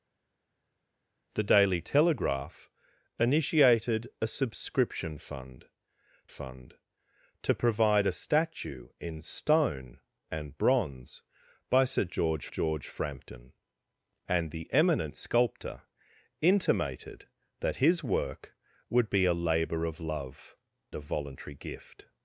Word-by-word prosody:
The - - +1
Daily 100 -3 +5
Telegraph 140 - 0 0.5
initiated 120 -4 +4
a 110 - +1
subscription 110 - -2
fund 65 -2 -11 0.6
fund 65 -1 -12 0.7
to - - +2
provide 110 -3 +3
a 95 - +2
statue 150 - -1
in 80 -2 -7
stone 80 - 0 0.3
and 75 -2 -6
bronze 65 -2 0 0.5
by 130 +1 +6
Sir 130 -6 0
George 80 -4 -1
George 80 -3 -3
Frampton, 65 -3 -7 0.8
and 85 -4 +1
the 80 0 -7
eminent 155 - +2
sculptor 120 0 -1 0.6
intimated 185 +4 +1 0.3
that - - -2
his 165 +5 +4
work - - -3 0.3
would 120 -2 +2
be 95 -2 +3
a 90 - +4
labour 80 -1 0
of 80 0 -3
love 75 -5 -6 0.4
a - - -4
voluntary 70 -1 -6
gift. - - -11
85 Hz, 100 wpm, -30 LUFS, 75-125 Hz, 0.8 s, by